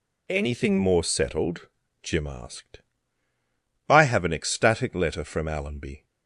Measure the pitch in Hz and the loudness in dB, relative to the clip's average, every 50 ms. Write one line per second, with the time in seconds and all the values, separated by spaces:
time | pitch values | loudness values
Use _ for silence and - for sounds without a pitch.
0 | _ _ _ _ _ - 185 196 104 120 120 - - 110 98 95 95 92 92 85 | _ _ _ _ _ -2 -2 0 0 0 0 0 0 2 2 2 4 4 4 4
1 | 80 - - - 76 - - 78 - - 87 - - _ _ _ _ _ _ _ | 2 0 -2 -2 -2 -2 0 -2 -2 -2 -4 -8 -14 _ _ _ _ _ _ _
2 | - - - 80 73 71 67 62 60 58 - - - _ - - _ _ _ _ | -8 -4 -4 -4 -4 -4 -10 -12 -14 -16 -18 -20 -20 _ -20 -20 _ _ _ _
3 | _ _ _ _ _ _ _ _ _ _ _ _ _ _ _ _ _ - 139 151 | _ _ _ _ _ _ _ _ _ _ _ _ _ _ _ _ _ 6 6 6
4 | 156 127 120 98 85 85 82 71 - - - - - 113 110 - 127 113 - 90 | 8 6 2 0 0 0 -4 -4 -4 -8 -4 2 2 2 2 2 -4 -6 -2 -2
5 | 87 78 - 87 73 - - 85 78 78 78 73 71 71 73 71 69 69 69 - | -2 -2 -2 -6 -10 -6 -6 -4 -4 -4 -6 -6 -6 -8 -10 -12 -12 -14 -14 -16
6 | _ _ _ _ _ | _ _ _ _ _